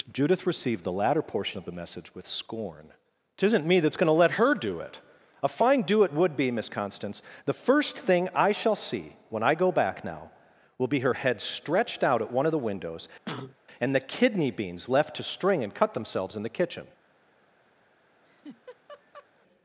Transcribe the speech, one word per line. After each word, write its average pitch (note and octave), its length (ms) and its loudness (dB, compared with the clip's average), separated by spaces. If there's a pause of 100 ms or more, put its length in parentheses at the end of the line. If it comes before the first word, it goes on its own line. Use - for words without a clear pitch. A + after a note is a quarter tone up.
(100)
Judith D#3 360 0
received A#2 360 -2
the F#2+ 80 -2
latter A2 300 2
portion - 360 -4
of F2+ 80 -12
the F2 60 -8
message F2 440 -12
with F2+ 120 -16
scorn. D#2 680 -10 (440)
"'Tisn't F#3+ 280 2
me F3+ 140 4
that's D3+ 180 2
going F3+ 100 4
to D#3 60 6
let D#3+ 180 6
her B3+ 220 4
do A2 260 -2
it! - 220 -12 (420)
A C#3 40 0
fine B3 340 4
do G3+ 220 4
it D3+ 100 2
would D#3+ 220 2
be, B2+ 160 2
Miss A#2 180 -4
Constance! G2+ 520 -6 (240)
The C#3 80 0
first - 440 2
thing F3+ 380 2
I E3 160 4
shall G#3+ 240 0
see, D#2+ 400 -8 (140)
when A2 120 -4
I C3 140 4
go F#3 160 2
back A#2 320 0
now, D#2+ 280 -10 (460)
will B2+ 100 0
be C3+ 120 0
her B2 160 2
head B2+ 260 -2
stretched - 600 -2
out C3 180 4
at A2 100 -4
one B2+ 140 0
of D#3+ 60 2
the D#3 80 0
windows, F#2 480 -6 (720)
and C3+ 140 0
the C3+ 60 4
kidney F#3+ 520 2
beans F2+ 360 -8
left C3+ 280 2
to B2 80 -8
string F3 400 0
and G2+ 100 -8
cut - 200 0
themselves G#2 420 -6
in G#2 80 -6
the A2+ 60 -6
kitchen!" - 380 -4 (2750)